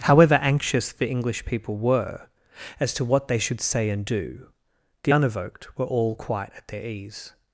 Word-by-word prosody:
However 150 +1 +9
anxious 140 -2 +1
the - - -2
English 120 -4 -3
people 110 -4 -5
were 120 -1 -1 0.5
as - - 0
to 130 - -2
what 135 +2 +2
they 120 - +1
should 115 +2 -2
say 115 -4 0
and 100 0 -4
do, - - -5 0.6
the 140 - +3
Unevoked 140 -6 0
were 130 - -1
all 115 -3 0
quite 105 -3 -6
at - - -19
their 105 +1 -10
ease. 105 -2 -11
120 Hz, 175 wpm, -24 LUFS, 110-135 Hz, 0.6 s, However